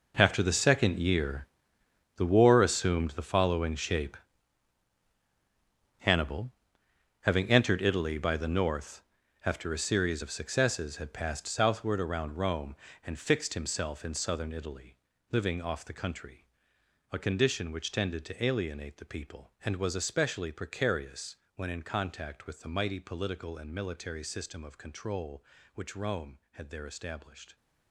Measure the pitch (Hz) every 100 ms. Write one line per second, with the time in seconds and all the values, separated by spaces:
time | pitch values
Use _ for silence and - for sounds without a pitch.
0 | _ - 98 - 90 85 - 131 104 87
1 | 87 87 71 71 71 _ _ _ _ _
2 | _ - 87 101 120 123 98 - 92 85
3 | 82 - - 98 92 85 82 76 - 85
4 | 73 - _ _ _ _ _ _ _ _
5 | _ _ _ _ _ _ _ _ _ _
6 | - 87 69 73 123 _ _ _ _ _
7 | _ _ - 92 98 120 113 92 98 92
8 | 80 78 82 80 82 90 87 73 - -
9 | _ _ _ _ 92 - 85 78 - 107
10 | 87 82 82 - 76 - 131 - 76 73
11 | 80 - 80 76 - - 113 107 110 104
12 | 85 85 78 76 95 80 71 69 - -
13 | - 78 - 147 - 90 78 - 78 76
14 | 82 78 - 82 80 80 76 65 64 _
15 | _ _ _ 120 98 87 82 80 - -
16 | 92 80 67 65 _ _ _ _ _ _
17 | _ 90 104 95 131 - 85 80 - -
18 | 98 82 76 - 120 127 85 73 73 -
19 | - 80 73 - - _ 113 95 95 90
20 | - - 147 - 85 - 80 - 131 82
21 | 67 65 - - _ - 92 87 80 104
22 | 95 - 76 73 - - 80 87 104 95
23 | - 87 98 90 85 80 76 87 98 85
24 | 90 82 76 101 - 82 76 - 80 -
25 | 110 98 78 71 _ - _ - 90 98
26 | 104 95 73 67 _ - 73 78 73 -
27 | 87 78 - - - - _ _ _